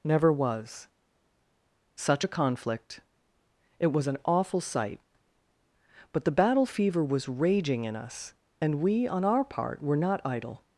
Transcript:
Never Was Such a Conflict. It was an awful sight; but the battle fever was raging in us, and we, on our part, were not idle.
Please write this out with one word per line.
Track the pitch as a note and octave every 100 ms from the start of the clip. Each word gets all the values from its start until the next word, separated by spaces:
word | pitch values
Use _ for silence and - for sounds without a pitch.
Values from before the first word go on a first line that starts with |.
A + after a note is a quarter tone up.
Never | D3+ D#3 D#3+
Was | D3 C3 A2 A2+ - - _ _ _ _ _ _ _ _ _ _
Such | - - C#3+
a | D#3+
Conflict. | - C3+ B2 A#2+ A2+ _ - _ _ _ _ _ _ _ _
It | E3+
was | D3 C#3
an | C3+
awful | - F3 F#3+ F#3
sight; | - C3 G#2+ - _ _ _ _ _ _ _ _ _ - -
but | A#3+
the | F3+
battle | D3 G3+ C4
fever | C4 - G3+ F3
was | D3 C3+ C3
raging | B2+ E3+ G3+ D3 A#2+
in | A2+ A2
us, | A#2+ - - _ _ _
and | D#3 D3
we, | F3 A3 B3
on | F#3
our | G3 A#3+
part, | C4+ - A#2+ A#2+
were | C#3+ D3
not | F3 G3
idle. | C3+ A#2+ A#2 A2+ _